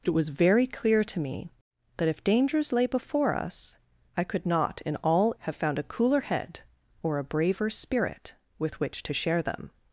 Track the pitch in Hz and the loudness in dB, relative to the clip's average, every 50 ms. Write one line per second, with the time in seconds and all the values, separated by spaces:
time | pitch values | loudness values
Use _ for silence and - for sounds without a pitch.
0 | _ 185 165 165 156 156 135 - 175 180 202 233 254 254 - - - 220 220 214 | _ 2 0 2 0 0 2 4 4 6 6 4 4 0 -2 -2 2 2 4 4
1 | 214 - - 180 151 135 131 - - 170 _ _ _ _ _ _ _ _ _ - | 2 0 -2 -4 -4 -4 -4 -8 -10 -12 _ _ _ _ _ _ _ _ _ -2
2 | 170 160 156 - _ 196 208 240 269 269 - 302 294 - 247 240 247 247 - 254 | 0 0 0 0 _ 2 4 4 4 2 2 0 0 0 2 0 2 2 0 -4
3 | - - - 294 294 220 - - - 180 - - - - - _ _ _ _ _ | -4 -2 0 0 2 2 0 -2 -4 -6 -8 -12 -14 -14 -16 _ _ _ _ _
4 | _ _ _ - 175 - - 175 - 175 170 165 143 - - - - - 151 - | _ _ _ -4 -4 -2 -2 -2 0 2 2 2 2 0 -2 -6 -4 -4 -4 0
5 | - 160 165 180 208 233 - _ - - 156 - 170 156 143 139 147 - - - | 0 2 4 4 4 2 0 _ -8 -8 -4 -2 -2 -2 -2 -2 -6 -6 -2 0
6 | 226 254 277 285 - - 185 135 - 170 165 - - - _ _ _ _ _ _ | 2 2 2 2 0 0 -4 -4 -4 -8 -14 -18 -20 -20 _ _ _ _ _ _
7 | - 165 151 143 139 - - 151 160 180 190 - 214 220 - - - _ 254 247 | -4 -2 -2 -2 -4 -2 0 0 2 2 0 0 -2 -2 -2 -4 -4 _ 0 0
8 | 185 98 - - _ - - _ _ _ _ _ 156 156 - - 151 131 - - | 0 -2 -4 -10 _ -16 -16 _ _ _ _ _ -4 -4 -2 -4 -6 -6 -6 -10
9 | - - 143 - - 160 165 170 160 - - - - - _ _ _ _ | -8 -6 -6 -2 -2 0 0 0 -2 -4 -6 -8 -12 -16 _ _ _ _